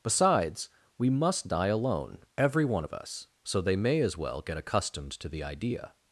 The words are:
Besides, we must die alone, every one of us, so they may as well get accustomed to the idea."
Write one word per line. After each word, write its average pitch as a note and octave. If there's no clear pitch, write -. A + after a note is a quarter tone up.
Besides, A#2
we B2
must D3+
die F2+
alone, G2+
every C#3+
one G2
of -
us, -
so -
they F#2+
may B2
as F#2+
well C2+
get D#2+
accustomed D#2
to -
the D#2
idea." D2